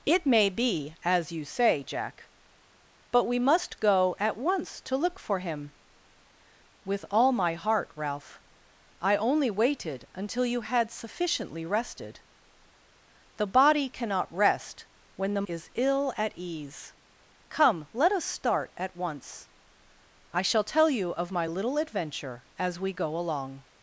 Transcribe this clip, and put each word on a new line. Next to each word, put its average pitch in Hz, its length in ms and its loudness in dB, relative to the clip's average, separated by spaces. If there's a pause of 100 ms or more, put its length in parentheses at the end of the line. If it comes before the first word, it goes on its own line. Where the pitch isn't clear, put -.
"It 359 200 2
may 220 240 4
be 180 540 -2
as 175 280 0
you 156 140 -6
say, 180 380 2
Jack, 123 460 -6 (800)
but 214 140 6
we 247 120 0
must 269 420 2
go 185 400 4
at 214 160 0
once 339 460 -2
to - 160 -2
look 339 220 -2
for 196 200 -2
him." 151 340 -6 (1080)
"With 190 280 -4
all 247 200 6
my 185 220 2
heart, 185 420 0
Ralph. 147 460 -6 (580)
I 196 160 2
only 262 360 2
waited 196 640 0
until 208 280 -4
you 240 180 0
had 226 280 0
sufficiently 208 760 -6
rested." 180 540 -4 (1160)
"The 208 100 0
body 277 420 4
cannot 202 440 -2
rest 170 540 0 (300)
when 196 180 -2
the 202 120 -2
is 170 280 -8
ill 277 420 0
at 214 200 -2
ease. 160 580 -10 (540)
Come, 190 440 2
let 294 200 2
us 381 120 -2
start - 540 -2
at 185 180 -6
once. 165 520 -8 (840)
I 180 100 0
shall 208 220 2
tell 311 260 4
you 196 260 0
of 175 160 -4
my 170 160 0
little 208 320 -2
adventure 156 680 -6 (120)
as 180 200 -2
we 190 140 -2
go 165 240 -2
along." 139 480 -4 (180)